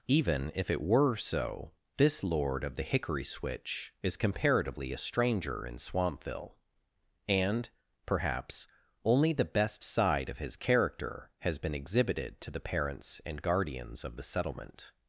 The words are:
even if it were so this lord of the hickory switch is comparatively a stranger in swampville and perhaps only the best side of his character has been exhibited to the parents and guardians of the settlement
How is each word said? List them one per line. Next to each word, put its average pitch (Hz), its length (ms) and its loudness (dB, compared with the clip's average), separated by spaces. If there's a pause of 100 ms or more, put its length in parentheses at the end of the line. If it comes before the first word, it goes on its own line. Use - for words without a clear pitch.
even 82 480 2
if - 140 -2
it 82 120 0
were 123 340 4
so 62 560 -2 (260)
this 151 260 4
lord 69 400 0
of 69 120 -4
the 71 80 -4
hickory 71 400 -2
switch - 760 -4
is 92 160 0
comparatively 90 760 2
a 65 60 -2
stranger 87 680 0
in 58 120 -6
swampville - 800 -2 (720)
and 101 420 2 (360)
perhaps 73 600 -2 (360)
only 139 300 4
the 131 120 2
best 104 380 0
side 76 480 2
of - 80 -8
his 69 180 -4
character - 760 0 (100)
has 82 180 0
been 78 160 -2
exhibited 73 680 0
to - 100 -8
the 76 100 -6
parents - 680 -2
and 76 160 -6
guardians 65 640 0
of 60 120 -8
the - 80 -6
settlement - 680 -6 (160)